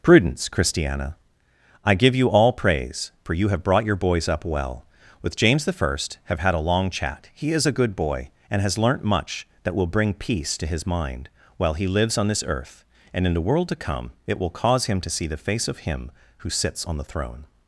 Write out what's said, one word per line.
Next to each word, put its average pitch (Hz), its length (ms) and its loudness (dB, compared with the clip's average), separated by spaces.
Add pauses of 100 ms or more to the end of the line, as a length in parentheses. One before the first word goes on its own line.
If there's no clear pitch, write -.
Prudence: 113 460 6
Christiana, 71 640 -2 (720)
I 104 80 4
give 123 220 6
you 127 120 4
all 110 260 6
praise, 69 580 -2 (120)
for 85 120 -4
you 98 140 2
have 92 140 -2
brought 101 220 4
your 107 100 0
boys 90 320 2
up 78 160 -2
well. 69 440 -4 (340)
With - 140 -6
James 135 280 4
the 190 100 -2
First - 500 -4
have - 160 -4
had 90 160 2
a 78 100 -2
long 90 240 2
chat; - 460 -8
he 151 180 -4
is 156 140 0
a 131 100 0
good 117 180 0
boy, 69 340 -4 (200)
and 101 140 0
has 104 160 -2
learnt 117 240 2
much - 440 -2 (140)
that 90 140 -4
will 95 100 2
bring 101 300 0
peace - 420 -4
to - 80 -6
his 78 220 -4
mind, 71 420 -4 (280)
while 80 180 0
he 92 100 -2
lives 104 320 0
on 104 120 0
this 107 180 -2
earth, 67 360 -6 (300)
and 92 140 2
in 85 80 2
the 82 120 0
world 165 220 0
to 170 60 -4
come 60 380 -8 (120)
it 98 140 -4
will 90 100 -2
cause 123 360 0
him 95 160 0
to 85 80 -8
see 85 180 -4
the 78 100 -4
face 107 300 -4
of - 180 -10
Him 64 240 -6 (280)
who - 120 -8
sits - 360 -4
on 85 120 -6
the 71 120 -8
throne. 65 400 -8 (180)